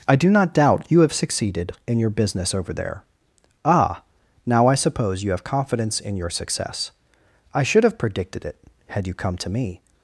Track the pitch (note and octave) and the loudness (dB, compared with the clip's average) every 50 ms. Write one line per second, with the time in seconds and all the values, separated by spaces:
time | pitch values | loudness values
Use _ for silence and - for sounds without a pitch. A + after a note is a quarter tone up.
0 | _ - C3+ C3+ E3+ F#3 G#3 G#3 F#3+ E3 - D#3 D3 C3+ G2 E2+ - - D#3 E3+ | _ 4 2 4 4 4 6 4 4 4 4 4 4 4 4 2 0 2 4 4
1 | E3 D3+ - - - - - - A#2 G2+ F#2 E2+ F2 F#2+ - _ _ - A#2 A#2 | 4 4 2 -4 -6 -6 -4 -4 -4 -2 -2 -4 -6 -6 -10 _ _ -2 0 0
2 | A2+ A2 G2+ A2+ G#2+ G2 - F#2+ F2 - - G2 F2 - - - - - - - | 0 0 0 0 -2 -2 -2 -4 -4 -4 -4 -4 -6 -6 -8 -8 -8 -8 -10 -12
3 | _ _ _ _ _ _ _ _ _ _ _ _ _ C#3+ F3 E3 G#2+ - - - | _ _ _ _ _ _ _ _ _ _ _ _ _ 2 4 4 2 0 -2 -10
4 | _ _ _ _ _ _ _ _ _ A#2+ A#2+ A#2 A#2+ B2+ C3+ C3+ - D#3+ - - | _ _ _ _ _ _ _ _ _ 2 4 4 6 4 4 2 0 -2 -2 -2
5 | A#2+ G2 F#2+ F#2 G#2 G2+ F2+ F2 _ - - C#3 C3+ - C3 A2+ A2 A2 - - | -2 -2 -2 -2 -2 -2 -2 -4 _ -4 -4 -4 -2 -2 -4 -2 -2 -4 -4 -6
6 | - G#2 G2+ F#2 E2+ E2+ - - - - - - - - - - - - _ _ | -6 -6 -6 -6 -6 -6 -8 -8 -8 -8 -6 -6 -6 -8 -8 -10 -10 -10 _ _
7 | _ _ _ _ _ _ _ _ _ _ - C#3+ C#3 - - A3 A3 A3+ - - | _ _ _ _ _ _ _ _ _ _ -2 -2 -2 2 2 4 4 4 0 0
8 | - A2 G2+ G2 F2+ _ - - - - - _ _ - _ _ _ - - G#2+ | -4 -2 -2 -4 -6 _ -8 -10 -10 -10 -12 _ _ -20 _ _ _ -8 -6 -4
9 | F#2 F#2 F2+ - - G2 F2+ F2+ - F#2 F#2+ B2 C3 F#2+ F2+ - _ _ _ _ | -4 -4 -6 -4 -4 -4 -4 -4 -6 -4 -4 -4 -4 -4 -8 -12 _ _ _ _